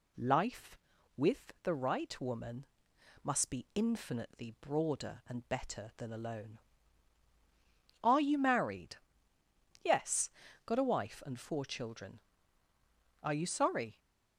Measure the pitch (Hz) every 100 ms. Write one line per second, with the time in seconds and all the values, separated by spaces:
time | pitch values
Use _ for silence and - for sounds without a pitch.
0 | _ - 120 139 220 - - - _ _
1 | _ - 156 285 - - - 151 127 202
2 | 330 - 127 117 117 120 143 _ _ _
3 | - - - 139 - 127 - 208 233 226
4 | - 120 - - 117 110 139 147 160 135
5 | 98 - - 120 - 127 - - 107 -
6 | 117 113 113 113 104 110 _ _ _ _
7 | _ _ _ _ _ _ _ _ _ _
8 | 226 269 285 294 269 240 131 98 82 -
9 | _ _ _ _ _ _ _ - 349 -
10 | - - - - - - - 226 262 160
11 | 104 - - 123 - 156 135 - 117 113
12 | 101 110 _ _ _ _ _ _ _ _
13 | _ _ 151 151 175 - 302 240 117 -
14 | _ _ _